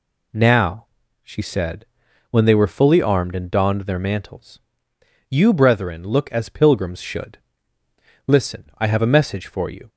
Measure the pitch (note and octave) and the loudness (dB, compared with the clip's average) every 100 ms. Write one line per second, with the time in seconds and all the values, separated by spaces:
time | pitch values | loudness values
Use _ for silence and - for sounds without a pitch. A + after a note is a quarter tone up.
0 | _ _ _ G#2+ A2+ A#2+ F#2 G#2 _ _ | _ _ _ 0 4 4 2 -4 _ _
1 | _ _ - - - F#2+ E2 - _ _ | _ _ -14 -12 -6 -6 -6 -8 _ _
2 | _ _ _ A#2 A2 G#2+ G#2 - C#3+ E3+ | _ _ _ 2 4 4 2 2 2 4
3 | G#2 F#2+ F2+ F#2 F2+ G2+ G2 G2+ G2 F2+ | 2 -2 -2 -8 -4 0 0 -2 -4 -4
4 | G2 G#2 - - _ - _ _ _ _ | -4 -4 -8 -20 _ -20 _ _ _ _
5 | _ _ _ C3 G#3+ F3 C3 G#2 F#2 E2 | _ _ _ 2 2 4 2 2 -4 -10
6 | F#2 B2+ - A#2+ - - D3+ A#2 F2+ F2+ | -4 -4 -2 -8 -8 2 4 4 -2 -10
7 | - F#2+ - - _ _ _ _ _ _ | -10 -10 -12 -18 _ _ _ _ _ _
8 | _ _ - C#3 - - - _ A2 G#2+ | _ _ 0 0 0 -14 -20 _ -2 0
9 | A#2 D3 D3+ F#2+ - G2 F2 F#2+ - | 2 2 2 -8 -10 -8 -8 -10 -18